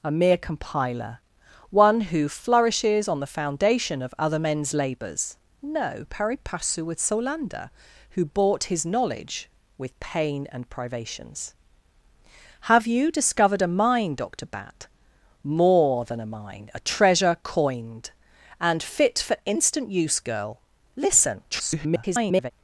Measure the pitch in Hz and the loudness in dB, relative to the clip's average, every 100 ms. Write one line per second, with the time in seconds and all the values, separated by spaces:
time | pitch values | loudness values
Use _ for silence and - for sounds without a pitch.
0 | 156 156 180 175 - 151 - 147 127 120 | -2 2 4 4 0 -8 -6 -4 -2 -4
1 | 110 117 _ _ _ - - 196 208 226 | -10 -12 _ _ _ -20 0 6 6 6
2 | 190 165 147 - - 240 233 - 220 208 | 0 0 0 -2 2 4 4 2 2 2
3 | 202 151 139 - 147 143 202 240 - 143 | 0 -4 -4 -4 -4 2 2 2 0 -4
4 | 127 - 156 156 160 151 143 147 135 127 | -6 -2 -2 0 0 0 0 -2 -2 -4
5 | 104 76 - - _ _ 285 311 196 - | -8 -6 -8 -10 _ _ -6 -4 -4 -8
6 | 147 - 214 269 - 170 - - 165 165 | -12 -4 -4 -4 -8 -6 -4 -4 -6 -4
7 | - 214 254 320 254 - - _ - - | -2 -2 -2 -6 -8 -10 -14 _ -20 -20
8 | - - 160 202 196 190 - 170 165 226 | -10 -4 -2 2 2 2 -2 -4 -2 0
9 | 220 113 - - - _ _ - 131 _ | 0 -4 -8 -12 -12 _ _ -12 -12 _
10 | - 170 156 143 139 123 123 - 123 120 | -8 -2 -2 -2 -6 -10 -10 -10 -8 -8
11 | 113 - - - - _ _ _ _ _ | -8 -12 -14 -12 -14 _ _ _ _ _
12 | _ _ _ - - - - 233 226 240 | _ _ _ -20 -20 -14 4 4 4 0
13 | 302 320 - - 202 196 180 180 226 247 | 0 0 -2 4 4 4 0 2 2 2
14 | 196 135 123 - 120 101 101 _ - _ | -2 -4 -8 -8 -12 -12 -14 _ -20 _
15 | _ _ _ _ 143 160 175 180 147 123 | _ _ _ _ -4 4 6 6 4 0
16 | 120 117 110 110 104 101 107 - - - | -4 -8 -8 -12 -14 -16 -12 -8 -6 4
17 | 196 180 185 170 - - 143 127 113 113 | 6 6 2 0 -2 0 0 0 -10 -14
18 | - _ _ _ - - 170 165 - - | -18 _ _ _ -20 -2 0 0 -4 2
19 | 285 - - 226 - 330 - 302 226 190 | 2 2 -2 -2 0 0 0 0 -2 0
20 | 156 - - 110 104 113 _ _ _ - | 0 0 -2 -6 -6 -10 _ _ _ -2
21 | 370 - 135 98 _ - - 160 147 160 | 2 4 4 -2 _ -6 -4 -2 0 -2
22 | 196 185 214 180 127 _ | 0 -2 2 2 0 _